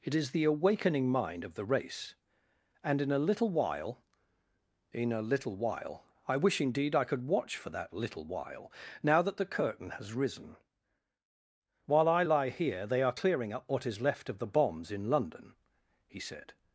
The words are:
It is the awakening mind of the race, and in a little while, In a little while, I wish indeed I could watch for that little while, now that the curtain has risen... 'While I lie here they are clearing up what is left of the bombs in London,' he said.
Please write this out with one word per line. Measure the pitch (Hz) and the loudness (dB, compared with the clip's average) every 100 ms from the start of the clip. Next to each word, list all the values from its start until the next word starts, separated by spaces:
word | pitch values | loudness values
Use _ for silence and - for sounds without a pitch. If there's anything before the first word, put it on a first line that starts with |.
It | - | 0
is | 156 139 | -2 0
the | 165 | 2
awakening | 151 151 185 208 185 147 127 | 2 4 4 4 2 4 4
mind | 127 87 87 | 2 0 -4
of | 90 | -8
the | - | -6
race, | 101 131 - - - - _ _ _ _ _ _ | 0 0 0 -12 -12 -16 _ _ _ _ _ _
and | 156 143 | 0 0
in | 143 | 2
a | 139 | 2
little | 156 208 226 | 2 2 2
while, | 165 101 73 87 131 _ _ _ _ _ _ _ _ _ | 2 0 -2 -6 -10 _ _ _ _ _ _ _ _ _
In | 117 120 | -4 -2
a | 113 | -2
little | 110 135 127 95 | 0 -2 -2 -4
while, | 113 69 73 76 _ _ - | -4 -4 -8 -12 _ _ -2
I | 135 | 2
wish | 185 - | 2 2
indeed | 139 120 143 147 | 0 0 2 2
I | |
could | 127 131 127 | 2 -2 0
watch | 190 - - | -2 -2 -12
for | - | -8
that | 92 85 | -8 -6
little | 90 117 82 | -4 -4 -6
while, | 78 90 - 67 - - - - | -6 -6 -6 -12 -16 -16 -18 -2
now | 151 156 | 4 4
that | 175 - | 4 -2
the | 185 | -4
curtain | - 143 - 90 | 0 -2 -2 -10
has | - 101 | -10 -8
risen... | 117 135 - 87 80 _ _ _ _ _ _ _ _ _ _ _ _ | -2 -2 -4 -16 -20 _ _ _ _ _ _ _ _ _ _ _ _
'While | - 151 160 | 2 4 6
I | 170 | 4
lie | 165 151 131 | 4 4 2
here | - 160 92 104 | -2 -2 -2 0
they | 127 | 2
are | 131 | 2
clearing | - 190 156 110 | 2 0 0 -2
up | 117 - | -6 -2
what | 135 127 | -2 -2
is | 104 | 0
left | 135 - - | -2 -2 -8
of | 104 | -6
the | 110 | 0
bombs | 147 127 80 85 | 2 2 -2 -8
in | 101 104 | -6 0
London,' | 143 90 - 101 _ _ _ _ _ _ | 0 0 -8 -20 _ _ _ _ _ _
he | 101 | -14
said. | - 76 - - _ | -12 -12 -16 -20 _